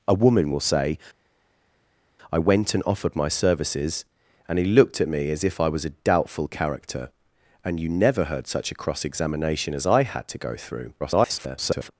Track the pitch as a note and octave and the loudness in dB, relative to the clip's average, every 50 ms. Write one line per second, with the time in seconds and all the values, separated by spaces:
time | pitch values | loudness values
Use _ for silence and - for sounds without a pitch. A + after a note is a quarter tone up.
0 | _ - G2+ G2 A2+ B2+ A#2+ G2+ D#2+ D2 C#2 D2 - - - D2 C#2 D2 D#2 - | _ 2 4 6 6 6 6 6 4 2 0 -2 0 0 0 2 0 0 -4 -6
1 | - - _ _ _ _ _ _ _ _ _ _ _ _ _ _ _ _ _ _ | -10 -20 _ _ _ _ _ _ _ _ _ _ _ _ _ _ _ _ _ _
2 | _ _ _ _ - - - E2 D#2+ G2 G2 G#2 G#2+ - - F#2+ - - G#2 - | _ _ _ _ -10 -2 -2 2 4 4 4 4 2 0 -2 -2 0 -2 -2 -2
3 | - - - D#2+ D2 D2+ - - - F#2 F2 D2+ D2+ - - D2 D2 D#2+ - - | -4 -4 -2 -2 -2 -2 -2 2 2 2 2 2 -2 -4 -4 -4 -4 -4 -4 -8
4 | - _ _ _ _ _ _ _ _ - E2+ F2+ F2+ F#2+ G#2+ C3+ C3 - - - | -12 _ _ _ _ _ _ _ _ -4 -2 0 0 4 6 6 6 4 2 -2
5 | F2+ D2+ D#2 D2 C#2+ D2 D#2 D2+ G2 F#2+ - - E2 D#2+ D#2 D#2 E2 D#2 C#2 _ | -2 0 0 -2 -2 -2 -2 -2 -2 -2 0 0 0 0 0 -2 -6 -6 -10 _
6 | _ G2+ F2+ E2+ - - - - D2+ C#2+ - - D#2+ D2+ C#2+ - _ - - C2 | _ 2 2 2 2 0 -4 -8 -8 -6 -4 -4 -4 -4 -4 -6 _ -10 -10 -10
7 | B1 C2 _ _ _ _ _ _ _ _ _ _ _ F#2 F2 E2 E2 E2 E2+ F2+ | -10 -10 _ _ _ _ _ _ _ _ _ _ _ -4 -4 -2 -2 -2 2 4
8 | G#2 B2+ C3 - E2+ D2 D#2 C2+ - - - - - - - - - - D2+ - | 4 4 4 2 -2 -2 -4 -8 -6 -6 -6 -4 -4 -6 -10 -6 -6 -6 -4 -4
9 | - C#2+ - - E2 D#2 D2+ D2+ D#2+ D#2+ D#2 D2+ - D#2+ D2+ C#2 - F#2 G#2 C3 | -6 -8 -4 -4 -4 -2 -2 -2 -2 -2 -2 -2 -4 -6 -6 -2 2 4 4 4
10 | C3+ A2+ - - - - - - - B1 A#1 - - - - A#1+ B1 A#1 - _ | 2 0 -4 -10 -10 -10 -12 -10 -8 -8 -8 -10 -10 -12 -10 -10 -10 -12 -8 _
11 | - - D2+ F#2 A#2+ - - - - C2+ C2 - - - - - - - _ | -4 2 4 2 4 2 0 -8 -8 -10 -8 -8 -4 -4 -4 -4 -4 -10 _